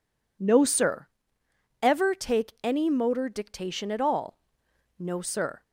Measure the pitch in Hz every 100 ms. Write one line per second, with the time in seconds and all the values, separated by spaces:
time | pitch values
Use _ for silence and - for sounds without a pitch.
0 | _ _ _ _ 196 240 285 - 185 -
1 | - _ _ _ _ _ _ _ 240 294
2 | 381 381 - 233 226 _ 233 277 320 269
3 | 233 247 262 208 208 - 185 - 202 220
4 | 285 196 - _ _ _ _ _ _ _
5 | 180 180 180 - 160 - _